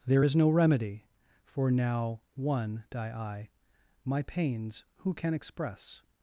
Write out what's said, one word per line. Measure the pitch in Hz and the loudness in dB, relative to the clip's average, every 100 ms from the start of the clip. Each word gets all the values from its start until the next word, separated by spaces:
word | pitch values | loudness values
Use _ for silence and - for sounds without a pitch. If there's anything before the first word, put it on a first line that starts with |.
There | 127 135 | 4 4
is | 143 156 | 6 6
no | 156 | 6
remedy, | 160 165 139 107 107 _ _ _ _ | 6 6 4 0 -10 _ _ _ _
For | _ 139 131 | _ -2 2
now | 127 123 120 117 113 _ - | 2 2 0 -2 -6 _ -6
one | 139 135 110 110 - | -2 -2 -2 -6 -8
die | 123 110 | -8 -8
I | 117 107 104 107 _ _ _ _ _ | -8 -8 -8 -12 _ _ _ _ _
My | 127 139 | -4 -4
pains | 143 180 156 117 110 - _ _ | -4 -2 -2 -2 -6 -10 _ _
who | 190 | -6
can | - 170 | -4 -4
express? | 160 - - 143 95 - - _ _ | -4 -6 -8 -8 -8 -14 -16 _ _